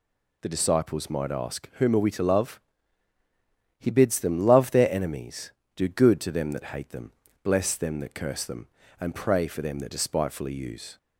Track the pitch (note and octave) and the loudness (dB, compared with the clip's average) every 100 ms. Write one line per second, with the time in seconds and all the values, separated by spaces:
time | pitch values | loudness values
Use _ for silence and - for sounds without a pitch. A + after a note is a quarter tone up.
0 | _ _ _ _ F#2+ D#2+ - D#2+ D#2 D#2 | _ _ _ _ -8 -2 2 0 0 -8
1 | - D2 C#2 C#2 A#1+ - - - B2+ A2 | -6 -6 -4 -4 -6 -10 -14 0 2 4
2 | G#2 - F2+ G2 B2 - _ _ _ _ | 2 0 2 2 0 -10 _ _ _ _
3 | _ _ _ _ _ _ _ _ A#2+ A#2 | _ _ _ _ _ _ _ _ 0 4
4 | B2+ - F2+ E2 G#2 B2+ B2+ B2+ B2 F#2+ | 4 4 -2 2 8 6 8 4 4 2
5 | F2+ C#2+ A#1+ - - _ _ - F#2 F#2 | -4 -6 -10 -14 -18 _ _ -4 -4 6
6 | B2 F2 F#2 D#2+ D2+ C#2+ - C#2+ C#2 C2 | 6 6 0 -4 -4 -6 -8 -12 -10 -12
7 | A#1 _ _ _ G2 F#2+ F#2+ - E2 D2+ | -14 _ _ _ 0 0 0 -4 -4 -4
8 | C#2 - D2+ C2 - B1 - _ _ _ | -8 -8 -8 -6 -10 -12 -14 _ _ _
9 | F2+ - - F#2 E2 - D2+ C#2+ B1+ D2+ | -8 -4 0 0 0 -6 -6 -8 -8 -8
10 | - E2 D2 - C#2 C#2 B1 A1+ - - | -4 -2 -2 -4 -8 -8 -10 -12 -16 -20
11 | _ | _